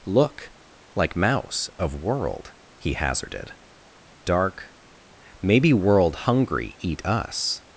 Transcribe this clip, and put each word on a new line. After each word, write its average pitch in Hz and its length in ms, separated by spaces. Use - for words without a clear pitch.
"Look - 480
like 85 200
mouse 104 640
of 76 180
world," 80 580
he - 160
hazarded. - 600
"Dark. 92 500
Maybe 127 320
world 95 420
hungry 120 540
eat 85 240
us." - 580